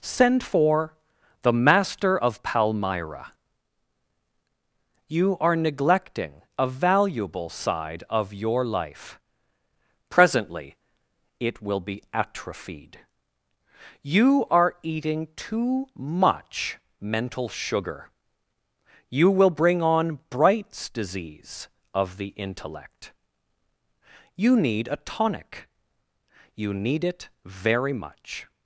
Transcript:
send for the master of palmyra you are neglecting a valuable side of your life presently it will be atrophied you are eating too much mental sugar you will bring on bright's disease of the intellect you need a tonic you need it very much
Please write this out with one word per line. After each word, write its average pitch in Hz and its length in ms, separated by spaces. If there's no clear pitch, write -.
send 247 420
for 156 540
the 120 100
master 180 640
of 120 240
palmyra 95 920
you 180 320
are 170 160
neglecting 143 880
a 131 100
valuable 131 840
side 82 600
of 104 240
your 113 320
life 87 540
presently 87 680
it 117 220
will 101 200
be 98 200
atrophied - 880
you 240 480
are 175 320
eating 156 540
too 254 580
much 151 840
mental 113 480
sugar 87 640
you 151 220
will 190 220
bring 170 320
on 160 340
bright's 190 580
disease 87 800
of 95 240
the 101 160
intellect 92 800
you 240 240
need 113 280
a 143 80
tonic - 760
you 104 180
need 117 300
it 175 260
very 113 480
much - 540